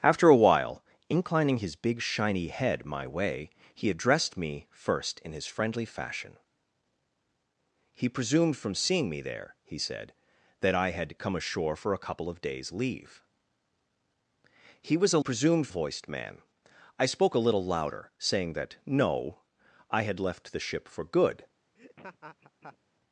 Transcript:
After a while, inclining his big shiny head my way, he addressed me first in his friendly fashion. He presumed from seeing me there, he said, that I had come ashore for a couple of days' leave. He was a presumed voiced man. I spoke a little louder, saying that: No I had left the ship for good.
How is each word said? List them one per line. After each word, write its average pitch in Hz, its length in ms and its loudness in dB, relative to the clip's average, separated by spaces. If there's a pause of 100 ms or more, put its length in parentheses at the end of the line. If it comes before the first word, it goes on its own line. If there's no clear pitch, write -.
After 165 240 6
a 151 80 12
while, 76 480 6 (260)
inclining 156 480 2
his 101 180 -4
big 117 260 -2
shiny 101 460 0
head 80 380 -2
my 71 200 -6
way, 78 460 -4 (220)
he - 160 -2
addressed 120 460 2
me 76 360 -6
first - 480 -4
in 80 120 -12
his 78 140 -10
friendly 113 400 -4
fashion. - 520 -10 (1600)
He 123 160 -2
presumed 139 480 2
from 98 180 -4
seeing 170 340 0
me 73 120 -6
there, 57 420 -10
he - 140 -12
said, 55 360 -8 (480)
that 95 120 4
I 92 180 2
had 85 280 -6
come 98 160 -2
ashore 80 400 -2
for 104 180 -4
a 92 80 -4
couple 85 280 -6
of 85 120 -10
days' 65 300 -6
leave. 113 500 -6 (1600)
He 151 160 2
was 190 160 2
a 160 60 4
presumed 139 480 2
voiced 78 400 -6
man. 55 320 -10 (600)
I 131 80 2
spoke - 280 0
a 123 60 4
little 107 240 2
louder, 78 540 -4
saying 90 340 -2
that: 73 240 -8 (100)
No 90 520 0 (520)
I 107 120 0
had 101 180 -4
left 92 320 -6
the 87 80 -6
ship - 260 -8
for - 160 -12
good. 113 420 0 (1700)